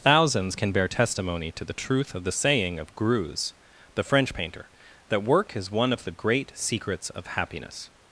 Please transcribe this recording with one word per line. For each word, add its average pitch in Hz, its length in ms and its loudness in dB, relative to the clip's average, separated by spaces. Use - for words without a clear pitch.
Thousands 139 540 4
can 101 160 0
bear 92 160 4
testimony 87 640 -2
to - 120 -10
the - 100 -8
truth - 420 -4
of 92 80 -6
the 92 80 -2
saying 95 480 0
of 78 160 -12
Greuze, 107 580 -2
the 104 100 0
French 139 300 4
painter, 85 380 -8
that 104 140 2
work 147 340 2
is 95 120 -6
one 117 220 2
of 123 140 -2
the 90 80 -6
great 120 420 0
secrets - 560 -4
of - 160 -10
happiness. - 640 -6